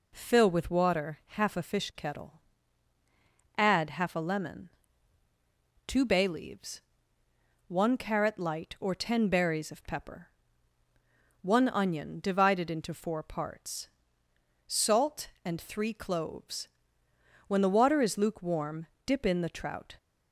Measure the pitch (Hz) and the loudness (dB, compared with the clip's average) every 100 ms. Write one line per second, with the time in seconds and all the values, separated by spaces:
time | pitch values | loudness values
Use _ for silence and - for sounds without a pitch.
0 | _ - - 240 214 170 - 175 180 165 | _ -18 2 6 6 4 0 2 2 0
1 | 147 143 _ - 208 - - 202 - - | -4 -12 _ -2 -2 -2 -4 -4 -4 -8
2 | 151 143 - - _ _ _ _ _ _ | -10 -10 -14 -20 _ _ _ _ _ _
3 | _ _ _ _ _ - 214 185 151 147 | _ _ _ _ _ 2 4 4 2 -2
4 | 175 165 160 202 160 - 185 _ _ _ | -2 -2 -2 -2 -4 -10 -18 _ _ _
5 | _ _ _ _ _ _ _ _ - 254 | _ _ _ _ _ _ _ _ -4 -2
6 | 247 185 196 156 - 202 - - _ _ | 2 2 2 -2 -10 -14 -14 -16 _ _
7 | _ _ _ _ _ _ _ 175 220 254 | _ _ _ _ _ _ _ 0 2 2
8 | 208 214 214 214 170 156 - - 196 180 | 0 2 2 0 -4 -4 -8 -6 -4 -4
9 | - 233 214 180 175 156 151 156 - 151 | 0 2 4 4 2 0 -6 -14 -8 -8
10 | - 170 170 _ _ _ _ _ _ _ | -8 -18 -18 _ _ _ _ _ _ _
11 | _ _ _ _ 185 233 254 - 190 156 | _ _ _ _ 2 4 4 2 0 -2
12 | - 165 196 190 196 190 165 160 165 160 | -6 -6 -4 2 4 4 -2 -6 -6 -8
13 | 170 156 - - 151 - - - - _ | -6 -8 -8 -8 -8 -10 -12 -12 -14 _
14 | _ _ _ _ _ _ _ - - 220 | _ _ _ _ _ _ _ -2 4 4
15 | 294 - - _ 185 170 - - 220 220 | 2 -4 -16 _ -8 -8 -8 -6 -6 -6
16 | - 170 156 - _ - - _ _ _ | -6 -4 -4 -10 _ -12 -12 _ _ _
17 | _ _ _ _ _ 196 190 202 262 302 | _ _ _ _ _ 2 4 6 6 4
18 | 220 - 214 - 175 165 147 156 165 _ | 2 2 -2 0 -4 -2 -4 -8 -14 _
19 | - 269 196 180 165 - - - - - | -2 0 2 0 -2 -6 -10 -10 -16 -20
20 | _ _ _ | _ _ _